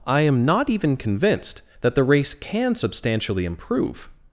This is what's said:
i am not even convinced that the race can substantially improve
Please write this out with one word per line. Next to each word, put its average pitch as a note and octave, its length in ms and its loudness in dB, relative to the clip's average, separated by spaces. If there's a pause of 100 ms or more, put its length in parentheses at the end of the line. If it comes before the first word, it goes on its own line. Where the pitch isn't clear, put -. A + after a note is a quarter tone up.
i C#3 160 2
am C3+ 240 4
not G#3 240 2
even D#3+ 280 0
convinced A2 640 -2 (200)
that B2+ 140 0
the C#3 80 4
race C#3 300 4
can A#3+ 420 -2
substantially G#2+ 680 -2
improve - 640 -4 (240)